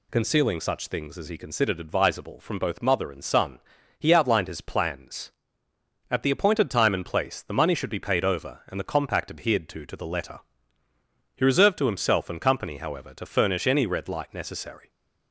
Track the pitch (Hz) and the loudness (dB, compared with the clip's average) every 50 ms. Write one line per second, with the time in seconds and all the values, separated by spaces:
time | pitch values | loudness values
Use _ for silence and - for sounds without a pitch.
0 | _ _ - 120 110 - - 151 143 110 90 82 - - 85 - - - - 82 | _ _ -2 0 0 2 2 2 2 2 0 -2 -2 -4 -4 -4 -6 -6 -6 -6
1 | 76 73 - 87 78 73 80 - - 78 - - 139 113 92 80 82 78 98 95 | -6 -8 -10 -12 -10 -10 -10 -10 -10 -12 -4 -2 -2 -2 -2 -4 -6 -2 2 4
2 | 98 92 - - 78 78 65 62 - - 107 95 95 87 85 - 120 127 131 107 | 4 4 2 0 -10 -12 -16 -16 -10 -8 -4 -2 -2 -2 -2 -2 2 0 2 2
3 | 87 71 69 67 - - - 123 92 71 64 - _ _ - _ _ _ _ _ | 0 -6 -6 -10 -6 2 2 2 2 2 -6 -18 _ _ -20 _ _ _ _ _
4 | - 156 170 170 139 127 117 107 95 85 85 - - - - 107 87 82 71 67 | 2 4 6 6 6 6 4 4 2 0 -6 -10 -10 -4 -2 0 0 0 -4 -8
5 | 67 - - - - - _ _ _ _ _ _ _ _ _ _ _ _ _ _ | -16 -16 -14 -14 -14 -14 _ _ _ _ _ _ _ _ _ _ _ _ _ _
6 | _ _ 131 120 - 139 - - - 202 214 214 190 135 - 123 113 107 98 92 | _ _ -4 0 2 0 0 4 4 4 4 4 2 2 4 4 6 6 4 2
7 | 87 - - 92 73 - - - - - 101 120 151 175 175 - - 113 104 95 | -2 0 -2 -2 -2 -2 -10 -16 -10 -2 2 2 4 4 2 0 -2 -6 -6 -6
8 | - - 95 87 87 95 92 80 - 67 64 - _ - 95 98 95 - - 143 | -2 0 0 2 2 2 0 0 -4 -10 -14 -14 _ -10 -8 -8 -6 0 0 0
9 | 143 - 104 87 - - 90 87 - 117 110 95 80 - - 82 76 - - - | 0 2 -2 -2 -2 -4 -14 -6 -2 0 0 0 -2 -6 -12 -12 -10 -10 -10 -8
10 | 87 82 87 85 82 - - - _ _ _ _ _ _ _ _ _ _ _ _ | -6 -4 -4 -4 -4 -6 -14 -18 _ _ _ _ _ _ _ _ _ _ _ _
11 | _ _ _ _ _ _ _ - 131 135 127 160 196 208 185 - 147 120 101 - | _ _ _ _ _ _ _ 2 2 4 6 6 6 4 4 2 0 0 0 0
12 | - - 107 85 - - 87 80 - 131 135 - - 85 73 69 80 78 71 67 | 0 2 2 0 0 -4 -8 -2 0 0 0 0 -2 -8 -8 -6 -6 -6 -6 -8
13 | 65 69 - - 92 - - 131 110 98 92 87 - 123 135 147 127 92 90 82 | -10 -14 -14 -14 -14 -2 2 2 2 2 2 0 0 2 2 2 2 0 0 -2
14 | 78 - 90 80 76 _ - 90 82 - 92 - - - 82 - - _ _ _ | -2 -4 -6 -6 -6 _ -10 -10 -8 -8 -10 -10 -10 -12 -14 -16 -20 _ _ _
15 | _ _ _ _ _ _ | _ _ _ _ _ _